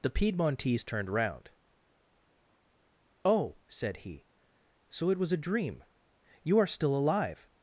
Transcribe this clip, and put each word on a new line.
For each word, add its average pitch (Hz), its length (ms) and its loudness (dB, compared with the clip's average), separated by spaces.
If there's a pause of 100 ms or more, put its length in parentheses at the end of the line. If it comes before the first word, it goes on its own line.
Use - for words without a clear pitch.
The 135 80 -2
Piedmontese 156 720 0
turned 104 260 -4
round. 101 420 -2 (1700)
"Oh!" 190 320 2 (100)
said - 300 -6
he, 80 280 -14 (640)
"so 170 220 -2
it 185 80 0
was 175 140 0
a 180 40 0
dream! 160 460 -4 (600)
You 185 160 4
are 202 80 4
still 139 280 0
alive!" 143 540 -2 (140)